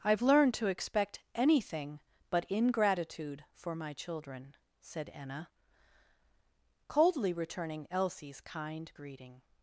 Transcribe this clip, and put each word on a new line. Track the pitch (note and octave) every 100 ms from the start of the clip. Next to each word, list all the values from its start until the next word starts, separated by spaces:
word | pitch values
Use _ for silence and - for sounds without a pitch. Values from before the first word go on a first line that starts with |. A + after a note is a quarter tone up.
"I've | G#3 G#3+
learned | B3 D4 C#4
to | - G#3
expect | F#3+ - G#3 G3+ - _
anything | - C4+ D4+ - D#3 C#3+ D3+ _ _ _
but | F3
ingratitude | - G#3 B3 A#3+ G#3 F#3 E3 - D3 C#3+ -
for | _ F3
my | E3 D#3
children," | C#3+ - D#3+ C#3+ C3 C3+ - _ _
said | - E3 D3
Enna, | D3 C3+ C#3+ F3 _ _ _ _ _ _ _ _ _ _ _ _ _ -
coldly | D4 E4+ E4+ G3
returning | E3+ E3 - D#3+ D#3 C#3+
Elsie's | F3+ F#3+ - D3 C#3
kind | - E3 D#3 D#3 D#3+
greeting. | - C#3+ C3+ B2+ B2+ _ _